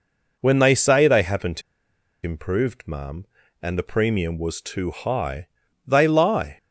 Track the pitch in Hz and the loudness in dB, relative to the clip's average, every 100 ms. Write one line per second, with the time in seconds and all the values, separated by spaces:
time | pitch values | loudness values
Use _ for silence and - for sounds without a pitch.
0 | _ _ _ _ 131 135 131 131 - 135 | _ _ _ _ 2 4 4 4 4 4
1 | 151 120 87 101 90 85 - _ _ _ | 6 4 2 -2 -4 -8 -14 _ _ _
2 | _ _ 85 80 - 95 131 - - 73 | _ _ -10 -8 -4 -2 -2 -6 -12 -10
3 | 69 80 98 _ _ _ 85 90 - 113 | -10 -12 -16 _ _ _ -6 -6 -2 -2
4 | 113 107 82 82 82 - - - 90 - | 0 0 -2 -4 -6 -8 -10 -6 -6 -6
5 | - 127 76 69 - _ _ _ - 135 | -6 -4 -6 -8 -14 _ _ _ 0 2
6 | 156 160 180 208 76 - _ | 4 4 2 0 -6 -12 _